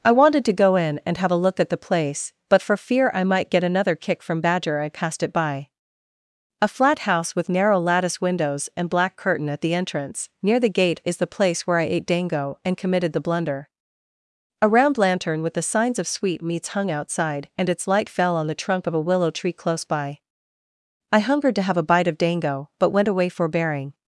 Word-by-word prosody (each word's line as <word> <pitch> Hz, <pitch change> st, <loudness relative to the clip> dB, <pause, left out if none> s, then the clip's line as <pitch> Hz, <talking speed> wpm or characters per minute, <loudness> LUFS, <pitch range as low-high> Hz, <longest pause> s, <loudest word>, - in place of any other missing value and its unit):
I -, -, +7 dB
wanted 290 Hz, +3 st, +6 dB
to 220 Hz, -, +3 dB
go 190 Hz, -1 st, +5 dB
in 155 Hz, -4 st, -1 dB
and 170 Hz, 0 st, -2 dB
have 185 Hz, +1 st, 0 dB
a 175 Hz, -1 st, +2 dB
look 190 Hz, 0 st, +1 dB
at 175 Hz, -, +2 dB
the 170 Hz, -, -1 dB
place, 160 Hz, -4 st, -2 dB, 0.2 s
but 195 Hz, -1 st, +6 dB
for 210 Hz, -, +2 dB
fear 255 Hz, +5 st, +1 dB
I 185 Hz, -, 0 dB
might 190 Hz, 0 st, +1 dB
get 180 Hz, -2 st, +3 dB
another 180 Hz, 0 st, +1 dB
kick 170 Hz, +2 st, -4 dB
from 165 Hz, -2 st, -3 dB
Badger, 170 Hz, -3 st, 0 dB
I 150 Hz, -, -3 dB
passed 160 Hz, +1 st, -5 dB
it 165 Hz, -, -1 dB
by. 145 Hz, -4 st, -2 dB, 0.9 s
A 210 Hz, -, +5 dB
flat 275 Hz, +7 st, +3 dB
house 170 Hz, -4 st, -1 dB
with 175 Hz, 0 st, -2 dB
narrow 195 Hz, +2 st, +4 dB
lattice 175 Hz, 0 st, +1 dB
windows 155 Hz, -6 st, -2 dB
and 175 Hz, 0 st, -2 dB
black 180 Hz, +2 st, 0 dB
curtain 160 Hz, -6 st, -1 dB
at 145 Hz, -, -6 dB
the 165 Hz, 0 st, -1 dB
entrance, 160 Hz, -6 st, -4 dB
near 215 Hz, +5 st, +3 dB
the 240 Hz, -2 st, +2 dB
gate, 180 Hz, -3 st, +1 dB
is 175 Hz, -1 st, -3 dB
the 175 Hz, -, 0 dB
place 175 Hz, 0 st, -1 dB
where 175 Hz, -1 st, +2 dB
I 165 Hz, -, +2 dB
ate 165 Hz, +2 st, -2 dB
dango 170 Hz, -6 st, -2 dB
and 185 Hz, -1 st, -2 dB
committed 180 Hz, -4 st, -1 dB
the 160 Hz, -, -1 dB
blunder. 150 Hz, -4 st, -3 dB, 0.9 s
A 215 Hz, -, +7 dB
round 265 Hz, +5 st, +5 dB
lantern 180 Hz, -5 st, +1 dB
with 165 Hz, 0 st, -3 dB
the 170 Hz, -, -3 dB
signs 225 Hz, +7 st, 0 dB
of 180 Hz, -3 st, -3 dB
sweet 185 Hz, -7 st, -2 dB
meats 170 Hz, 0 st, -5 dB
hung 200 Hz, -3 st, -3 dB
outside 150 Hz, -1 st, -4 dB
and 185 Hz, -1 st, 0 dB
its 170 Hz, -1 st, -2 dB
light 200 Hz, +2 st, +1 dB
fell 180 Hz, -2 st, 0 dB
on 160 Hz, -1 st, -2 dB
the 155 Hz, -, -3 dB
trunk 185 Hz, +4 st, -3 dB
of 170 Hz, -, -2 dB
a 160 Hz, -, +1 dB
willow 175 Hz, 0 st, +1 dB
tree 170 Hz, +2 st, -4 dB
close 165 Hz, -1 st, -3 dB
by. 145 Hz, -2 st, -5 dB, 0.9 s
I 215 Hz, -, +7 dB
hungered 270 Hz, +2 st, +2 dB
to 200 Hz, -, +1 dB
have 190 Hz, -1 st, -1 dB
a 170 Hz, -, +2 dB
bite 175 Hz, +2 st, +3 dB
of 165 Hz, -, -1 dB
dango, 155 Hz, -5 st, -2 dB
but 180 Hz, -, +3 dB
went 205 Hz, +2 st, +3 dB
away 185 Hz, -3 st, +1 dB
forbearing. 160 Hz, -5 st, -2 dB
175 Hz, 220 wpm, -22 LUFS, 160-190 Hz, 0.9 s, I